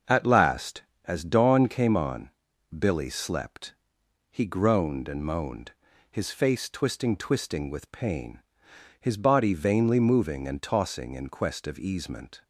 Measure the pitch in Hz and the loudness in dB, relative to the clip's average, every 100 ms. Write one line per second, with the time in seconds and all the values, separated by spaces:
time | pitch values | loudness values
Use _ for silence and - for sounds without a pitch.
0 | - 123 120 117 80 65 - - _ _ | 2 2 6 6 6 2 -10 -16 _ _
1 | - 85 82 113 123 131 127 - 120 101 | -6 -6 2 4 6 6 2 2 2 2
2 | 71 60 - _ _ _ _ 78 101 82 | 0 -6 -12 _ _ _ _ -2 0 0
3 | 65 - - 80 - - - _ _ _ | -4 -8 -6 -6 -6 -14 -18 _ _ _
4 | _ _ _ - 104 92 107 107 80 69 | _ _ _ -4 -4 2 4 4 2 -4
5 | 65 71 76 82 71 58 60 _ _ _ | -6 -6 -4 -4 -4 -8 -16 _ _ _
6 | _ - 98 - 135 123 - - 127 - | _ -8 -8 -2 0 0 -6 -4 -4 -2
7 | 123 101 - 135 - 80 71 71 - - | -2 -2 -2 -4 -2 -6 -4 -8 -12 -8
8 | 117 76 58 57 _ _ _ - - _ | -4 -4 -8 -16 _ _ _ -20 -20 _
9 | 127 104 131 139 110 82 101 107 117 120 | -4 0 2 4 2 2 2 4 4 4
10 | 117 123 78 69 69 71 - 110 95 - | 4 4 2 -4 -6 -6 -2 -2 0 -6
11 | 62 65 67 - 87 - 76 73 95 92 | -10 -8 -10 -4 -4 -4 -10 -8 -6 -6
12 | - 58 64 - | -6 -10 -12 -18